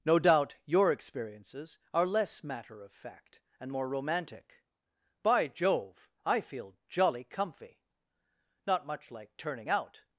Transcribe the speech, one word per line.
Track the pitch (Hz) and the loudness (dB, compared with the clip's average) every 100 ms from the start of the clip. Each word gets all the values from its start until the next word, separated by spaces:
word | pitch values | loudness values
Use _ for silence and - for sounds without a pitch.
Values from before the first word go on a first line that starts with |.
No | 151 165 | 4 6
doubt | 170 160 143 - | 8 6 4 -6
your | - 170 190 | 0 4 4
experiences | 131 - 135 110 104 101 135 160 - _ | 2 -4 -6 -8 -10 -12 -12 -12 -16 _
are | 165 185 | 0 2
less | 214 202 - | 0 0 -4
matter | 147 123 - 110 | -6 -10 -10 -16
of | 101 | -18
fact | - 117 92 _ - _ _ | -14 -16 -16 _ -20 _ _
and | 127 | -8
more | 135 131 | -4 -2
romantic. | 139 143 175 165 107 _ _ _ _ _ _ _ _ | -4 -2 -4 -4 -14 _ _ _ _ _ _ _ _
By | 208 233 147 | 2 2 0
Jove, | - 180 156 98 - _ _ | 0 2 2 -2 -16 _ _
I | 160 226 | -2 -2
feel | - 131 98 _ _ | -2 -12 -12 _ _
jolly | 175 185 123 | 2 2 2
comfy. | 127 - 196 - 101 _ _ _ _ _ _ _ _ _ | -8 -4 -4 -6 -20 _ _ _ _ _ _ _ _ _
Not | - 180 151 | -2 -2 -2
much | 151 - | -10 -8
like | 113 107 - | -14 -14 -8
turning | 156 127 110 | -8 -6 -2
out." | 196 104 - _ | -2 -2 -16 _